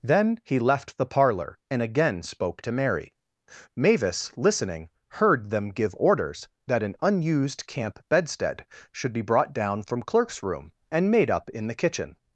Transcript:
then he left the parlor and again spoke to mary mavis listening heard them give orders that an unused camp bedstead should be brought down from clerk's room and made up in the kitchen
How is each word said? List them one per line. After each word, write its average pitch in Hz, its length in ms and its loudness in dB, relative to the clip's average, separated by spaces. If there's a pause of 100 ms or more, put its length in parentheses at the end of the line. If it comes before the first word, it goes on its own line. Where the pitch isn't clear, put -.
then 208 400 4
he 131 140 0
left 127 400 0
the 131 80 0
parlor 120 520 2 (120)
and 123 120 -2
again 113 420 0
spoke - 400 -4
to 117 80 -4
mary 120 420 -2 (640)
mavis 131 640 0
listening 95 520 -2 (200)
heard 143 400 2
them 104 200 -2
give 107 280 -2
orders 127 500 0 (200)
that 120 140 2
an 101 200 -4
unused 160 680 0
camp - 420 -8
bedstead 151 560 0 (260)
should 123 220 -6
be 117 80 -4
brought 113 320 2
down 104 300 -2
from 120 180 -6
clerk's 233 400 -2
room 80 300 -6 (180)
and 180 220 2
made 208 180 4
up 87 220 -2
in 110 160 -8
the 117 80 -6
kitchen 90 400 -2 (200)